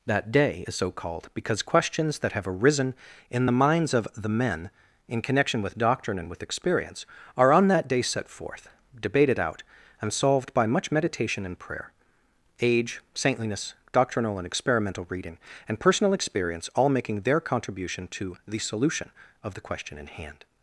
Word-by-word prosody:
That 105 -1 -1
day 145 +2 +3
is - - -6
so 95 - -1
called 85 -2 -9
because - - -2
questions 160 -3 +1
that - - -2
have 100 -3 -4
arisen 130 +7 +3 0.4
in 125 +1 +1
the 125 - +3
minds 145 +3 +4
of 115 -4 +2
"the 110 0 -7
men" 110 -6 -1 0.4
in 115 -1 -3
connection 135 -3 +2
with 95 +2 -7
doctrine 115 -2 +1
and 85 -2 -9
with 85 - -13
experience - - -2 0.3
are 130 +2 +8
on 185 +5 +8
that 160 -8 +3
day 130 -2 +2
set - - -2
forth, - - -13 0.3
debated 140 -2 +3
out, 80 -4 -3 0.4
and 105 0 -3
solved 135 +3 +2
by 115 - +3
much 115 - 0
meditation 150 - -1
and 90 -1 -10
prayer; - - -10 0.7
age, 120 0 +1
saintliness, 115 -7 -1 0.2
doctrinal 120 -5 +2
and 90 -1 -7
experimental 100 -6 0
reading, 90 -3 -9 0.3
and 110 0 -3
personal 195 +2 +5
experience 85 - -2
all 125 +3 +4
making 120 -6 -1
their 135 +10 +3
contribution 95 - -5
to 95 -3 -8
the 110 +2 -5
solution - - -1 0.3
of - - -8
the - - -14
question 75 - -8
in 75 -1 -15
hand. - - -14
115 Hz, 170 wpm, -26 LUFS, 95-135 Hz, 0.7 s, are